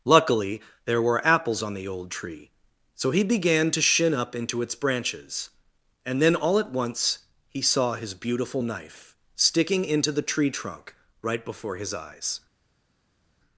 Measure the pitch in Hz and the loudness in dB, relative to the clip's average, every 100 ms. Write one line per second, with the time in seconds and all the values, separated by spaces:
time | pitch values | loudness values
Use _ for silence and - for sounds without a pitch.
0 | 123 160 160 113 98 107 - _ - 117 | 10 8 8 0 0 -8 -12 _ -2 2
1 | 117 120 160 165 - 110 107 98 95 92 | 2 2 4 4 2 -2 -4 -4 -6 -8
2 | 90 - 87 76 73 _ _ _ _ - | -8 -10 -10 -12 -16 _ _ _ _ -4
3 | 135 170 202 233 170 160 160 156 - - | 0 2 2 2 2 2 2 2 2 2
4 | 165 135 120 120 117 120 117 - 139 123 | 2 2 -2 -6 -6 -4 -4 -2 0 0
5 | 117 78 71 - - _ _ _ _ _ | -4 -10 -10 -10 -10 _ _ _ _ _
6 | 127 131 160 170 151 202 208 131 120 117 | -6 2 2 4 2 0 0 -4 -4 -2
7 | - - _ _ _ 135 - 139 123 117 | -4 -4 _ _ _ -4 0 0 0 -2
8 | 110 92 117 120 127 135 117 98 76 - | -10 -8 -4 -2 -2 -2 -4 -6 -10 -20
9 | - _ _ - - 165 165 190 180 151 | -20 _ _ -2 0 2 2 0 2 0
10 | 151 143 143 - 143 - 104 78 - - | 0 -2 -2 0 0 0 -10 -12 -18 -20
11 | _ _ 113 117 113 - 107 92 101 95 | _ _ -4 -4 -6 -10 -8 -6 -6 -8
12 | 78 - - - _ _ _ _ _ _ | -10 -10 -8 -8 _ _ _ _ _ _
13 | _ _ _ _ _ | _ _ _ _ _